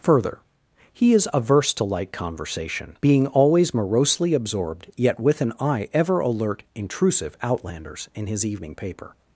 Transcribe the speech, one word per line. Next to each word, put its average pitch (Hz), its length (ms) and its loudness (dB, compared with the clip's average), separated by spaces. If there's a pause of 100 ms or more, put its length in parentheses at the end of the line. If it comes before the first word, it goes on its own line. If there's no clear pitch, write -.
Further, - 380 2 (520)
he 240 220 4
is 214 180 2
averse 139 440 2
to - 80 -2
light 98 280 -4
conversation, 80 880 -8
being 139 260 4
always 151 460 4
morosely 127 600 0
absorbed 101 640 -4
yet 120 220 0
with 131 220 0
an 117 180 -2
eye 131 340 -2
ever 170 260 0
alert 110 440 -2 (100)
intrusive 104 680 -2
outlanders 87 760 -6
in 107 100 -6
his 104 180 -6
evening 92 300 -8
paper. 92 420 -12 (200)